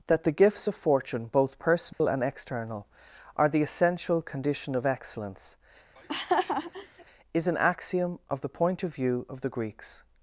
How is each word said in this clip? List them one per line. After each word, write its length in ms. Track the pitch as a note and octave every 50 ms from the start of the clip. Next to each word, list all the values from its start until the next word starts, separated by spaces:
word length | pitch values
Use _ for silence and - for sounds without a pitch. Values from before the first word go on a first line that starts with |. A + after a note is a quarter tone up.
| _
That 160 | - E3 D#3 -
the 80 | E3
gifts 360 | D3 - G3 G#3 G#3 - -
of 80 | G#3 F#3
fortune, 500 | - - D#3+ C#3 C3+ - - - A#2 A2+
both 340 | A2+ - C#3 C3+ C3 - _
personal 480 | - E3 E3+ E3+ - - - - D#3+
and 160 | - A2 C3+ B2
external, 640 | C3+ - - - - C3+ A#2 A2+ A2 A2+ G#2 G#2 _ _ - - - - - - - -
are 140 | - D3+ D3+
the 120 | C#3+ D#3
essential 600 | D3+ - - - F3 F3 F3+ E3+ - - F3 E3
condition 540 | - - - C#3 C3 C#3+ C#3+ - - D3 C3+
of 100 | B2+ A#2+
excellence, 720 | C#3 C3 - - - - A#2 G#2 G2 F#2+ - - - - _ _ _ - - - _ _ - - - D4+ - - - F4+ D#4 F#4 - - C#4+ E4 E4+ - F#4+ G#4 - _ - - - - _ _ _
is 160 | - E3 D#3 F3+
an 100 | D#3+ -
axiom 640 | G#2+ E3+ F3 - - - - F3+ F3+ F3 F3 - _ -
of 120 | C#3 C3+
the 60 | - C3+
point 360 | - - E3+ F3+ F#3 - -
of 100 | E3+ D3+
view 320 | - C3 B2+ B2 B2 - -
of 120 | C#3 B2+
the 100 | - C3
Greeks. 540 | - B2 A2+ G#2+ - - - - - - _ _ _ _